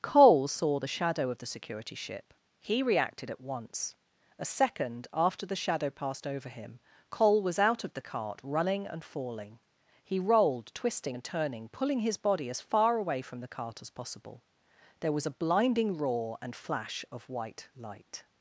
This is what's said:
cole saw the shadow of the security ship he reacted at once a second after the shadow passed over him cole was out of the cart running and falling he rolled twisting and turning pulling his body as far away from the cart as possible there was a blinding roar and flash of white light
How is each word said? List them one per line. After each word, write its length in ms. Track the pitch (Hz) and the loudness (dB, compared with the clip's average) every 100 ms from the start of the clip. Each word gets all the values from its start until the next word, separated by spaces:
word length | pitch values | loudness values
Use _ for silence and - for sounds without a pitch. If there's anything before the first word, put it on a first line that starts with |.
cole 460 | - 285 269 151 139 | 6 10 12 10 4
saw 320 | - 156 143 | 0 0 0
the 80 | 135 | -2
shadow 420 | - 170 165 131 | 0 0 0 -2
of 80 | 120 | -4
the 80 | |
security 500 | 120 113 - 110 - | -8 -10 -10 -10 -10
ship 380 | 110 - 101 _ _ _ _ | -12 -10 -12 _ _ _ _
he 220 | - 226 | -2 0
reacted 480 | 262 180 131 - 120 | 2 2 0 -4 -10
at 120 | - | -10
once 540 | 127 131 110 - - - _ _ _ - | -8 -8 -6 -8 -8 -10 _ _ _ -10
a 60 | |
second 640 | - - 262 - 127 120 123 | -8 0 0 0 -4 -4 -8
after 320 | 160 175 - | 0 0 0
the 100 | 185 | -8
shadow 340 | 196 - 160 143 | -4 -2 -2 -2
passed 340 | - 139 135 | -4 -6 -6
over 240 | 147 139 127 | -8 -8 -10
him 300 | 120 113 120 _ - _ | -14 -14 -16 _ -20 _
cole 300 | - 220 208 | 4 6 6
was 160 | 185 170 | 2 2
out 240 | 208 240 | 2 2
of 100 | 185 | -6
the 80 | - | -8
cart 380 | - 123 107 101 | -8 -6 -6 -8
running 440 | 135 147 180 196 196 | -4 0 0 -2 -6
and 160 | 165 | -10
falling 560 | - 147 127 113 104 113 _ _ _ _ | -10 -8 -6 -8 -12 -16 _ _ _ _
he 160 | _ 190 | _ -2
rolled 520 | 185 226 175 123 - | 4 6 6 2 -8
twisting 440 | - 240 - 147 | -4 -4 -2 -6
and 100 | 123 | -8
turning 460 | - 170 151 117 113 | -6 -2 -2 -4 -12
pulling 320 | - 277 269 | -4 -2 0
his 160 | 220 208 | -2 0
body 320 | 208 185 139 | 0 0 -2
as 120 | 165 | -8
far 360 | - 220 220 233 | 0 4 4 2
away 240 | 185 135 | -2 -4
from 200 | - 123 | -6 -12
the 60 | 123 | -12
cart 340 | - 117 - | -8 -10 -10
as 80 | - | -14
possible 520 | - 120 - - 120 _ _ _ _ - _ | -12 -12 -12 -14 -18 _ _ _ _ -20 _
there 120 | 160 | -2
was 140 | 151 | 0
a 60 | 147 | -2
blinding 680 | - 165 180 254 226 220 165 | -2 2 4 4 2 0 0
roar 400 | 143 120 113 113 | 0 0 -4 -6
and 140 | 127 | -10
flash 480 | - - 139 110 - - | -10 -6 -6 -4 -10 -10
of 180 | 123 - | -12 -8
white 400 | 127 113 - - | -8 -8 -10 -18
light 480 | 131 113 104 - - _ _ | -14 -14 -14 -14 -18 _ _